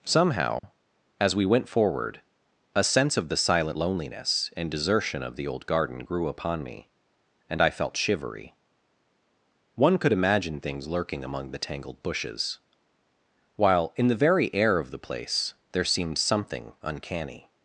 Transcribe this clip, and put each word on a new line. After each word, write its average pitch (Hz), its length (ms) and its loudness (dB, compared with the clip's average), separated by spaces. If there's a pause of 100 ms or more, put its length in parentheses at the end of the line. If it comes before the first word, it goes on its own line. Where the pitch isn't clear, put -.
Somehow, 98 640 2 (520)
as 95 160 4
we 98 100 4
went 113 240 2
forward, 69 520 0 (540)
a 101 80 4
sense 139 340 2
of 82 120 -2
the - 80 0
silent 82 400 2
loneliness 85 800 -2
and 82 160 -4
desertion 78 520 0
of 62 140 -8
the 71 100 -4
old 65 200 -6
garden 67 380 0
grew 85 260 -2
upon 82 340 -4
me, 57 280 -14 (580)
and 82 140 0
I 78 80 6
felt - 260 -4
shivery. 62 600 -4 (1200)
One 165 240 4
could 147 140 2
imagine 92 480 2
things 69 280 -8
lurking 80 360 -4
among 67 280 -8
the 69 60 -10
tangled 67 440 -10
bushes; - 580 -6 (960)
while, 92 400 4
in 123 120 2
the 120 80 4
very 151 380 2
air 101 240 4
of 67 120 -4
the 69 80 -12
place, - 560 -6 (180)
there 90 120 0
seemed 82 340 -2
something 64 640 -2
uncanny. 80 680 -8 (160)